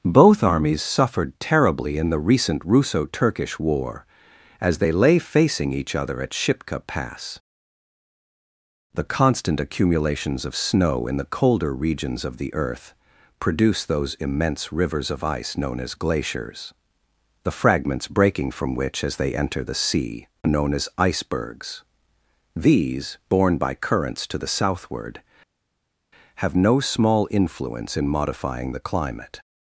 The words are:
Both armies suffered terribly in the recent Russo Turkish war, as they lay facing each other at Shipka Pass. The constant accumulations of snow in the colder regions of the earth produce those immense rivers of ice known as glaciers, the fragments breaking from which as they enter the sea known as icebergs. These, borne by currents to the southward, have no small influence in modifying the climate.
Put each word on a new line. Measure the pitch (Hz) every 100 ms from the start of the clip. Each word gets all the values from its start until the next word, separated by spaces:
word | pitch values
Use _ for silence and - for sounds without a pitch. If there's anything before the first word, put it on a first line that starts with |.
Both | 92 87 196 208
armies | 104 82 76 76
suffered | - - 131 - 71 -
terribly | - 160 117 69 67 73
in | 82
the | 78
recent | 80 123 - 73
Russo | 80 123 139 80
Turkish | 76 - 120 - 71 -
war, | 80 71 64 57 _ _ _ _ _ _
as | 110 82
they | 82
lay | 85 131 175
facing | - 147 160 - 71
each | 67 67
other | 76 67 64
at | 65
Shipka | - - - - 64 -
Pass. | - 62 - - - _ _ _ _ _ _ _ _ _ _ _ _ _ _ _
The | -
constant | 78 - 135 123 - 73
accumulations | 73 - 90 82 76 73 76 67
of | 69
snow | - - 101 85 65 60
in | 69
the |
colder | 69 - 131 110 78
regions | 65 80 73 71 62
of | 67 62
the | 65
earth | 78 67 62 - _ _ _ _ _
produce | - 78 110 98
those | - 76 69
immense | - 71 71 82 69 -
rivers | 78 87 76 67
of | 69
ice | 78 65 -
known | - 69 62
as | 64
glaciers, | - 82 78 65 62 55 - - _ _ _ _ _ _ _
the | -
fragments | - 123 87 69 67 -
breaking | - 98 - 67
from | - 69
which | 64 67 -
as | 71 -
they | 69
enter | 62 73 -
the | 60
sea | 64 - 80 58 57 - _
known | 80 73 73
as | 71 - -
icebergs. | 92 - - 64 57 - - - _ _ _ _ _ _ _
These, | 80 139 131 67 65 69 - _
borne | 95 95 78
by | 67
currents | 67 - 107 65 - -
to | -
the | 80
southward, | - 101 90 - 62 55 - _ _ _ _ _ _ _ _ _ _ _ -
have | 95
no | 90 98 131
small | 131 - 110 110 101
influence | 104 87 - 64 58 57 -
in | 71
modifying | 73 69 65 71 62 64
the | 64
climate. | - 92 71 57 - - _ _